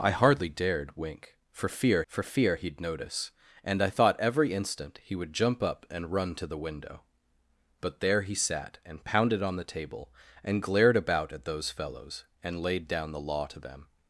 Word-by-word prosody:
I 100 Hz, -, +6 dB
hardly 120 Hz, -4 st, +6 dB
dared 80 Hz, -2 st, -2 dB
wink, 80 Hz, -2 st, -10 dB
for -, -, -3 dB
fear -, -, +4 dB
for -, -, -4 dB
fear -, -, +3 dB
he'd 75 Hz, -, -6 dB
notice; 85 Hz, -2 st, -4 dB, 0.3 s
and 100 Hz, 0 st, 0 dB
I 100 Hz, -, +4 dB
thought 95 Hz, -, +5 dB
every 140 Hz, +6 st, +3 dB
instant 95 Hz, -7 st, -4 dB
he 100 Hz, -, -6 dB
would 90 Hz, -4 st, -7 dB
jump 120 Hz, +8 st, +2 dB
up -, -, -2 dB
and 85 Hz, -1 st, -7 dB
run 95 Hz, -3 st, -1 dB
to -, -, -6 dB
the 75 Hz, -, -8 dB
window. 75 Hz, -2 st, -9 dB, 0.8 s
But -, -, -5 dB
there 105 Hz, +2 st, +4 dB
he 100 Hz, +1 st, -6 dB
sat, 100 Hz, -, 0 dB
and -, -, -15 dB
pounded 110 Hz, -1 st, +3 dB
on 95 Hz, -2 st, -1 dB
the 90 Hz, -, -5 dB
table, 80 Hz, -2 st, -10 dB, 0.3 s
and 100 Hz, +1 st, 0 dB
glared 110 Hz, +6 st, +7 dB
about -, -, +1 dB
at -, -, -12 dB
those 75 Hz, 0 st, -3 dB
fellows, -, -, -9 dB, 0.2 s
and 85 Hz, -1 st, -5 dB
laid 90 Hz, -2 st, -1 dB
down 80 Hz, 0 st, -3 dB
the 75 Hz, -, -7 dB
law 75 Hz, 0 st, -3 dB
to 70 Hz, -, -14 dB
them." 65 Hz, +3 st, -15 dB
90 Hz, 195 wpm, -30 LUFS, 80-100 Hz, 0.8 s, glared